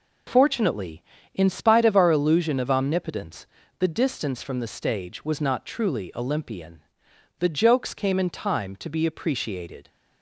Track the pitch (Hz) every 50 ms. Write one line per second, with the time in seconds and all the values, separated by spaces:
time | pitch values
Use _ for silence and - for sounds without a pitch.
0 | _ _ _ _ _ - - 247 269 294 - - 226 165 - 104 95 85 80 -
1 | _ _ _ _ _ _ _ - 190 190 - - - 220 220 233 220 226 185 202
2 | 180 170 160 147 143 151 160 175 160 160 139 131 123 127 135 131 135 139 156 175
3 | - - - 101 98 82 - - - _ _ _ _ _ _ _ 185 175 156 -
4 | 254 262 - - - 143 131 - - - 127 127 120 110 - - - 139 117 101
5 | 90 90 - - _ 151 156 - 151 139 131 - _ - - - 226 190 139 110
6 | 95 85 - 117 123 131 147 156 151 - 113 90 78 82 82 80 _ _ _ _
7 | _ _ _ _ _ _ _ _ 180 180 151 139 214 226 240 254 - - - -
8 | - 196 185 185 185 175 - - - 208 165 120 101 95 98 - - 156 143 160
9 | 160 160 _ - - 165 139 - - 113 98 90 87 82 73 71 71 _ _ _
10 | _ _ _ _